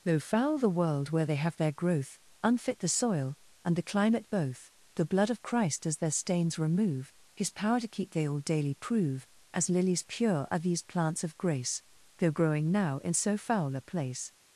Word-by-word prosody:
Though 165 Hz, -4 st, +3 dB
foul 240 Hz, -, +2 dB
the 235 Hz, -6 st, +4 dB
world 155 Hz, -5 st, 0 dB
where 160 Hz, -1 st, +2 dB
they 155 Hz, -, +1 dB
have 160 Hz, +3 st, -1 dB
their 155 Hz, -1 st, +2 dB
growth, 160 Hz, -3 st, -1 dB, 0.2 s
Unfit 240 Hz, +2 st, +2 dB
the 180 Hz, -, -2 dB
soil, 155 Hz, -, +1 dB, 0.3 s
and 175 Hz, -1 st, +2 dB
the 175 Hz, -, -1 dB
climate 215 Hz, +4 st, +2 dB
both, 145 Hz, -, -3 dB, 0.2 s
The 175 Hz, -, +1 dB
blood 195 Hz, +6 st, +3 dB
of 240 Hz, -4 st, -3 dB
Christ 225 Hz, -, 0 dB
does 160 Hz, -2 st, -1 dB
their 165 Hz, -1 st, 0 dB
stains 170 Hz, +1 st, +1 dB
remove; 160 Hz, -4 st, 0 dB, 0.2 s
His 200 Hz, -4 st, -1 dB
power 220 Hz, +5 st, +1 dB
to 230 Hz, -, -5 dB
keep 195 Hz, -4 st, -6 dB
they 160 Hz, -5 st, -1 dB
all 145 Hz, 0 st, -2 dB
daily 145 Hz, -1 st, 0 dB
prove; 140 Hz, -, -1 dB, 0.3 s
As 180 Hz, -1 st, +2 dB
lilies 180 Hz, -1 st, +3 dB
pure 195 Hz, -, 0 dB
are -, -, 0 dB
these 175 Hz, -1 st, 0 dB
plants 170 Hz, -1 st, -1 dB
of 165 Hz, -2 st, -6 dB
grace, 140 Hz, -9 st, -1 dB, 0.3 s
Though 175 Hz, -3 st, +3 dB
growing 155 Hz, 0 st, +2 dB
now 185 Hz, -9 st, +2 dB
in 170 Hz, -, -1 dB
so 205 Hz, +5 st, +3 dB
foul 195 Hz, -, -1 dB
a 135 Hz, -, -5 dB
place. 130 Hz, -4 st, -5 dB
170 Hz, 200 wpm, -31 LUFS, 150-205 Hz, 0.3 s, the